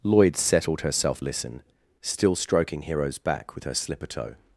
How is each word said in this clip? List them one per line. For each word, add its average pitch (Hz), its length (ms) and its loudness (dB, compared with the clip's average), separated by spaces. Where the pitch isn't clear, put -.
Lloyd 104 320 6
settled - 460 0
herself 71 400 -2
listen, 64 440 -8
still 95 340 2
stroking 80 480 -2
Hero's 73 340 -2
back - 380 -4
with - 80 -12
her 65 100 -6
slipper - 340 -6
toe. - 300 -10